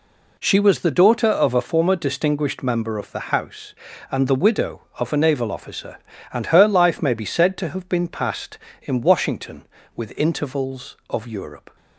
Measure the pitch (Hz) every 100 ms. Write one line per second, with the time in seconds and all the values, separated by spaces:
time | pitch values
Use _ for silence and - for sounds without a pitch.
0 | _ _ _ _ - 202 202 160 165 135
1 | 190 233 220 185 143 123 - 165 170 185
2 | 139 - 151 147 143 - 127 117 113 107
3 | 98 104 - 131 78 - - - - -
4 | - 139 135 131 190 214 92 80 _ -
5 | 120 147 160 139 113 85 - - 95 -
6 | _ - - 123 110 165 214 190 175 -
7 | 147 110 104 - 180 190 160 175 - 175
8 | 175 - 120 - - - - - - 127
9 | 139 185 - 113 - 76 - - _ -
10 | 110 - 160 160 135 139 135 131 - -
11 | _ 120 113 107 78 73 - _ _